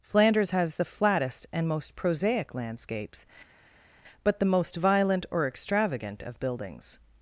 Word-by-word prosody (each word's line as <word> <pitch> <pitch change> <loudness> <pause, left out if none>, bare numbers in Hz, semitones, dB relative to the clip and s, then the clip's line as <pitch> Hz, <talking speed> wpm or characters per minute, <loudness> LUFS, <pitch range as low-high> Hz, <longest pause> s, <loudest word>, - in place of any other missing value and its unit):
Flanders 210 -2 +5
has 175 -4 +1
the 175 - -1
flattest 165 - +1
and 165 0 -1
most 155 -2 -2
prosaic 185 - 0
landscapes, 115 -3 -5 1.0
but 205 0 +2
the 200 - +2
most 185 -3 +2
violent 195 +1 +3
or 165 -5 0
extravagant 130 - -1
of 120 0 -12
buildings. 120 -7 -5
175 Hz, 135 wpm, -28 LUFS, 130-200 Hz, 1.0 s, Flanders